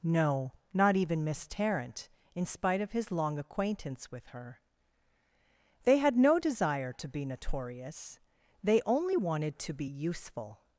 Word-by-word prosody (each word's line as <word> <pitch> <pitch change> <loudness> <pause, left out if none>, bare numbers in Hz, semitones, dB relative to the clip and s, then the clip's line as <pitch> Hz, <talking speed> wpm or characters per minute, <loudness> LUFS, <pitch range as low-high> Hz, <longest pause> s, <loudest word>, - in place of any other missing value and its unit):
No, 145 -6 +2 0.2
not 195 +1 +6
even 170 -4 +1
Miss 155 -2 -3
Tarrant, 205 - -3 0.3
in 180 +1 -1
spite 185 +2 0
of 205 -1 -4
his 230 -2 -3
long 155 -4 -1
acquaintance 150 - -5
with 125 -1 -13
her. 120 -1 -15 1.2
They 260 +3 +8
had 285 -3 +3
no 290 +6 +8
desire 150 - 0
to 155 - -9
be 140 0 -6
notorious; 130 +1 -8 0.4
they 215 +3 +5
only 340 - +2
wanted 155 - -1
to 160 - -4
be 145 0 -6
useful. 140 -7 -7
160 Hz, 145 wpm, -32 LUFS, 135-205 Hz, 1.2 s, They